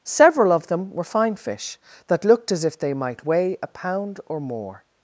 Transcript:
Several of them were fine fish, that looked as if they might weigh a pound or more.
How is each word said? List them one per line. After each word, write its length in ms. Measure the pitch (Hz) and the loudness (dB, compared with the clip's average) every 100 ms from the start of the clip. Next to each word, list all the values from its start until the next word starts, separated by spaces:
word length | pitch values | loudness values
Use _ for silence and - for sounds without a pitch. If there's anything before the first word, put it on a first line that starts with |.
Several 480 | - - 311 311 196 | -8 6 6 8 4
of 160 | 170 - | 4 0
them 240 | 170 190 | -4 -4
were 120 | 175 | -8
fine 320 | 170 214 226 | -4 0 -2
fish, 420 | 202 - 104 - - _ - - | -2 -10 -10 -12 -16 _ -20 -2
that 180 | 170 | 0
looked 260 | 202 233 - | 4 2 2
as 120 | 180 | -2
if 140 | 160 - | -2 -4
they 160 | 147 | -4
might 340 | 139 127 117 143 | -4 -6 -6 -2
weigh 320 | 165 185 185 | 0 0 -4
a 60 | - | -10
pound 520 | - 185 190 202 190 - | -8 -6 -6 -8 -12 -10
or 140 | 160 | -8
more. 440 | 135 117 98 101 _ _ | -8 -8 -10 -14 _ _